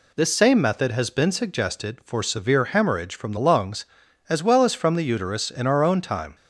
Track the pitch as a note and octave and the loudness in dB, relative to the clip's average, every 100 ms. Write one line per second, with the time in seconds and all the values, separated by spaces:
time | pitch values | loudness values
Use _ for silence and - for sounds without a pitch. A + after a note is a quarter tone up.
0 | _ - E3 - A3 B3+ B2 G#2+ C3 A2+ | _ -2 -2 4 6 6 2 2 -2 0
1 | B2 - E3 F#3 G#3+ D3+ F#2+ - G#2+ A#2+ | -2 0 0 0 -4 -2 -4 -4 -10 -10
2 | - A#2 - A2+ G2 C#3 A#2+ G3+ G#3 F#2 | -8 -6 -4 -4 0 0 2 0 0 -2
3 | F2 - G#2+ G2+ C#3+ D3 F#2+ G#2+ - _ | -6 -10 -8 -2 2 2 0 -8 -14 _
4 | _ _ _ D#3+ F#3+ B3+ B3 - E3 E3+ | _ _ _ -2 2 2 2 0 0 0
5 | D3+ A2+ F#2 G#2+ - - B2+ C#3+ D#3+ F#3 | -2 -2 -2 -4 -6 -4 0 2 2 0
6 | - F#2 D#2 - | -2 -6 -6 -14